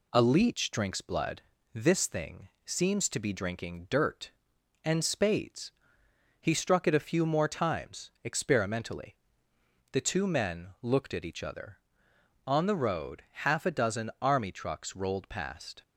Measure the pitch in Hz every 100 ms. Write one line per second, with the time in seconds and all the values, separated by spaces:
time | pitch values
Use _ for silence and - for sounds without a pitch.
0 | _ 120 120 147 233 - - - 98 -
1 | - 85 - 82 _ _ _ 117 123 185
2 | - - 76 92 98 _ - - 180 202
3 | - 120 104 92 92 90 87 87 87 131
4 | 127 - - _ _ _ _ _ 160 160
5 | - - 202 180 - - - _ _ _
6 | _ _ _ _ - 160 - 185 175 151
7 | - 165 160 156 151 - 165 107 - -
8 | - _ 120 - - 127 98 113 - 76
9 | - _ _ _ _ _ _ _ _ 135
10 | - 180 196 147 98 85 90 - 120 131
11 | - 92 85 - 80 - - - _ _
12 | _ _ _ _ - 143 185 196 117 87
13 | 67 - _ - 139 160 190 151 117 113
14 | 110 - 127 139 98 - 87 78 - 95
15 | 95 98 - 101 69 - - - _